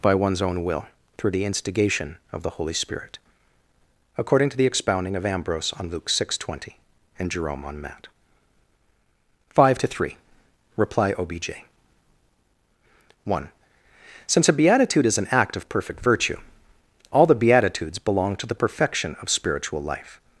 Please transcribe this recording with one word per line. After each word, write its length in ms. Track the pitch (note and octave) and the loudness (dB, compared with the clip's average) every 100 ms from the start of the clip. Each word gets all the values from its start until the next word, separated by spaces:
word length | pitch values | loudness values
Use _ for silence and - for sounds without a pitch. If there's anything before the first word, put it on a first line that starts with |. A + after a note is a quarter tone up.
by 140 | G#2 | 4
one's 260 | G2 G2 F#2 | 4 2 0
own 220 | F#2+ F2 | -2 -2
will, 220 | F2 D2+ - _ _ - | -4 -4 -6 _ _ -4
through 140 | G#2+ | -2
the 140 | F#2 | -2
instigation 680 | G2+ G2 - F#2+ G#2 - D2+ E2 _ | -4 -4 -4 0 0 0 -6 -14 _
of 80 | - | -8
the 100 | E2+ | -8
Holy 220 | - D#2+ | -6 -6
Spirit, 460 | D#2+ - D2+ - - _ _ _ _ _ _ _ _ _ - | -4 -6 -8 -12 -20 _ _ _ _ _ _ _ _ _ -8
according 320 | A#2 C3+ C#3 | 0 2 2
to 80 | B2+ | 2
the 80 | |
expounding 500 | C3 - - F#2+ F#2 | 0 2 -2 -2 -2
of 100 | F#2+ | -4
Ambrose 480 | G2+ F#2 E2+ E2 - - | -2 -4 -4 -4 -6 -8
on 100 | F2+ | -8
Luke 200 | E2 - | -8 -4
six 280 | - A2+ - | -4 -2 -4
twenty 400 | - D2 - - _ _ _ - | -6 -10 -12 -18 _ _ _ -8
and 100 | F2+ | -6
Jerome 340 | F2+ D#2+ C#2 | -4 -4 -6
on 160 | C#2+ D2 | -10 -12
Matt. 280 | C#2 - - _ _ _ _ _ _ _ _ _ _ _ _ _ _ | -14 -16 -20 _ _ _ _ _ _ _ _ _ _ _ _ _ _
Five 300 | - C3+ B2+ | 6 6 4
to 80 | - | -2
three. 300 | - D#2 - _ _ _ _ _ | -2 -4 -4 _ _ _ _ _
Reply 380 | - G#2 - G2+ G2 | -2 0 2 0 -2
Obj. 340 | E2+ E2+ - - - _ _ _ _ _ _ _ _ _ _ _ _ _ _ _ | -6 -6 -8 -12 -18 _ _ _ _ _ _ _ _ _ _ _ _ _ _ _
One: 240 | - F2 C#2+ _ _ _ _ _ - - | -4 -4 -4 _ _ _ _ _ -20 -20
Since 240 | - - E3 | 0 4 4
a 40 | |
beatitude 520 | D3+ D#3+ B3 B3 D#3 | 6 4 6 4 4
is 140 | A#2 G#2 | 2 2
an 80 | G2 | 2
act 240 | B2+ - | 2 2
of 140 | F#2+ - | -2 -4
perfect 320 | G#2+ - - | -6 -4 -2
virtue, 360 | B2 A2 - - - _ _ _ _ _ _ | 2 2 0 -4 -12 _ _ _ _ _ _
all 160 | C3+ E3 | 4 6
the 80 | |
beatitudes 640 | A2 A2+ B2 G2+ - D#2+ F2+ | 6 6 6 4 -2 -8 -4
belong 360 | - G2 F#2+ G2 | -2 0 0 -4
to 100 | A2+ | -8
the 80 | |
perfection 600 | - A#2 - D3+ - E2 - | -2 -2 0 -2 -2 -6 -8
of 80 | - | -4
spiritual 540 | - E2+ C#2+ - D#2 | -4 -2 -4 -4 -8
life. 380 | D2 C#2 - - _ _ | -6 -8 -12 -20 _ _